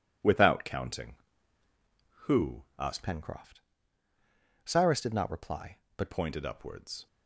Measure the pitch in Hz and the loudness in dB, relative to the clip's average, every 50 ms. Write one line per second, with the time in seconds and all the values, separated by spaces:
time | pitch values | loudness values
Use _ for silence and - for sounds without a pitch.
0 | _ _ _ _ - 104 92 - 101 90 67 - - - - 67 64 60 - - | _ _ _ _ 4 4 8 8 8 8 8 2 -4 -8 -6 -6 -6 -6 -8 -10
1 | 57 57 - _ _ _ _ _ _ _ _ _ _ _ _ _ _ _ _ _ | -12 -14 -16 _ _ _ _ _ _ _ _ _ _ _ _ _ _ _ _ _
2 | _ _ _ _ - - 147 117 80 67 60 57 - _ _ - 69 69 - - | _ _ _ _ -2 2 2 2 2 0 -6 -12 -18 _ _ -6 -6 -6 -6 -6
3 | - 98 87 80 73 - - - - - - - _ _ _ _ _ _ _ _ | -6 -6 -6 -6 -8 -10 -12 -12 -16 -20 -20 -20 _ _ _ _ _ _ _ _
4 | _ _ _ _ _ _ _ _ _ _ _ _ _ - - 170 180 175 143 - | _ _ _ _ _ _ _ _ _ _ _ _ _ 0 2 4 4 4 2 2
5 | - 117 110 107 90 - 82 - - - 80 - - - - _ _ _ _ - | -2 -2 -2 -2 -2 -2 -6 -10 -8 -10 -10 -10 -10 -16 -20 _ _ _ _ -8
6 | - - - - 85 78 - 80 69 65 - - - - - - - - - - | -8 -6 -4 -4 -4 -4 -4 -6 -6 -8 -10 -10 -12 -14 -14 -14 -14 -14 -16 -16
7 | - _ _ _ _ | -16 _ _ _ _